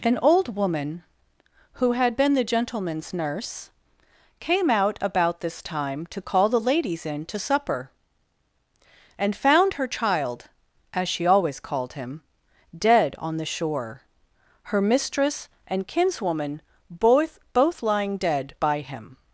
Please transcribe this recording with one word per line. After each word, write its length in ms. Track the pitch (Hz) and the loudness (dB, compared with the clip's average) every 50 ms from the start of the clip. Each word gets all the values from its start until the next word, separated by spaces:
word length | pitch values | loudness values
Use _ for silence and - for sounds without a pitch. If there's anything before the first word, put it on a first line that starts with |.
| - | 2
An 140 | 233 247 240 | 0 0 4
old 360 | - 285 339 370 370 - 190 | 4 6 6 4 2 -2 -2
woman, 480 | 202 202 185 165 147 139 147 160 175 _ _ _ _ _ _ _ _ _ _ _ _ _ _ _ | -2 0 0 0 -2 -4 -6 -6 -8 _ _ _ _ _ _ _ _ _ _ _ _ _ _ _
who 180 | - 254 247 | 0 0 0
had 260 | 240 247 254 240 233 | 2 2 0 0 2
been 160 | 247 277 285 285 | 2 2 4 4
the 100 | 269 240 | 2 2
gentleman's 680 | 196 233 226 240 - - 214 190 170 160 156 156 - - | 0 0 0 0 -2 -4 -4 -4 -2 -4 -4 -6 -6 -4
nurse, 560 | 175 160 147 147 190 240 - - - - - _ _ _ _ _ _ _ _ _ _ _ _ _ _ | -4 -2 -2 -2 -4 -6 -8 -12 -14 -16 -18 _ _ _ _ _ _ _ _ _ _ _ _ _ _
came 320 | - - 349 392 381 302 | -2 0 0 2 4 2
out 260 | 233 208 196 208 208 - | 4 4 2 0 0 -2
about 420 | - 196 - 190 170 170 170 _ | -4 -2 2 2 2 2 0 _
this 200 | - 165 - - | -6 -6 -6 -8
time 460 | - - 170 151 143 139 135 147 170 | -12 -8 -6 -4 -4 -4 -4 -6 -8
to 160 | - - 196 - | -8 -10 -12 -8
call 260 | - - 185 196 214 | 0 2 2 4 4
the 100 | 240 226 | 2 0
ladies 460 | 214 247 285 330 302 208 170 165 - | 2 2 0 0 0 -2 -6 -4 -6
in 180 | 160 147 147 160 | -6 -6 -6 -8
to 100 | - - | -8 -8
supper, 540 | 208 - - 269 285 - - 147 123 131 - _ _ _ _ _ _ _ _ _ _ _ _ _ _ _ _ _ _ _ _ _ _ _ _ _ | -8 -2 -2 -2 -2 0 -4 -4 -4 -6 -12 _ _ _ _ _ _ _ _ _ _ _ _ _ _ _ _ _ _ _ _ _ _ _ _ _
and 200 | - 202 202 208 | -2 -2 -2 -2
found 400 | - - 269 294 330 381 392 - | 0 2 4 4 6 4 2 0
her 100 | - 262 | -2 -6
child, 600 | 247 - - 233 208 185 160 139 123 123 120 - _ _ _ _ _ _ _ _ _ - | -6 -4 -4 -2 0 0 0 0 -2 -4 -8 -12 _ _ _ _ _ _ _ _ _ -4
as 140 | 180 180 | -4 -4
she 200 | 170 - - 170 | -4 -4 0 4
always 320 | 180 190 202 180 151 139 - | 4 4 6 4 0 -6 -6
called 340 | - - 147 135 127 127 - | -8 -6 -4 -4 -4 -6 -8
him, 300 | 151 123 123 143 156 _ _ _ _ _ _ _ _ _ _ - | -10 -10 -8 -10 -14 _ _ _ _ _ _ _ _ _ _ -10
dead 400 | 165 - 220 233 226 175 139 - - | 0 4 6 6 6 4 2 -2 -6
on 180 | - 160 160 | -6 -6 -4
the 80 | 160 156 | -4 -6
shore, 580 | - - - 170 156 151 135 120 113 117 - _ _ _ _ _ _ _ _ _ _ _ _ _ | -6 -4 -4 -4 -2 -2 -4 -6 -6 -12 -16 _ _ _ _ _ _ _ _ _ _ _ _ _
her 160 | - - 202 | -2 0 0
mistress 680 | 196 208 240 277 - - - 294 277 294 294 - - _ _ _ _ | 2 2 2 2 0 -4 -2 0 0 0 -2 -6 -14 _ _ _ _
and 200 | - 190 190 190 | -6 -6 -6 -6
kinswoman 760 | - - 339 359 381 349 - 214 180 160 156 147 143 147 156 _ _ _ _ _ _ | -2 0 2 2 2 0 -2 -2 -2 -2 -2 -4 -6 -6 -10 _ _ _ _ _ _
both 500 | 175 170 - 226 247 285 320 320 _ _ _ _ | -4 2 4 6 6 6 4 0 _ _ _ _
both 320 | _ 247 269 330 339 - - | _ 2 2 2 0 -2 -2
lying 320 | 220 208 208 202 202 196 | 0 0 0 0 -2 -4
dead 400 | 190 - 170 151 139 135 - - | -2 0 0 0 0 -2 -6 -4
by 220 | _ 160 151 147 147 | _ 0 0 0 0
him. 380 | 143 135 147 120 107 - 131 _ _ _ | -4 -8 -10 -12 -12 -16 -20 _ _ _